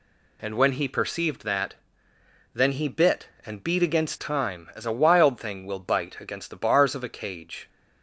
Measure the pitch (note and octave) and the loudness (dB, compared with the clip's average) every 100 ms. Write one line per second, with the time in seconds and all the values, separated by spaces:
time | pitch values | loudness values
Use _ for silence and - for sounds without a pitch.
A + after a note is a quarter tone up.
0 | _ _ _ _ A2 A2 C3+ C3 C#3 - | _ _ _ _ -6 2 2 2 -4 -2
1 | G#2 - E3+ C3+ G#2+ G2 F#2+ - _ _ | -2 -2 -4 -4 -4 -2 -4 -10 _ _
2 | _ _ _ _ _ A2+ C3+ C#3 D3+ A2+ | _ _ _ _ _ 0 0 0 -4 2
3 | E3+ - - _ - G#2 D#3+ F3+ E3+ D#3+ | 2 2 -8 _ -12 -6 -2 0 2 2
4 | D#3+ - - D3 A2+ F2+ E2+ A2 A#2 A#2 | 0 -6 -4 -2 -2 -6 -14 -8 -6 4
5 | D#3 F3 D3+ A#2+ A2+ G2 F#2+ G2 F#2+ G2 | 6 8 6 4 -8 -6 -6 -6 0 0
6 | F2+ - G#2 G2+ - G2 A2 C3+ C#3 C3 | 0 -12 -10 -10 -10 -4 2 4 4 0
7 | B2 - G#2 F2+ E2 - - _ _ _ | -8 -6 -8 -8 -12 -16 -16 _ _ _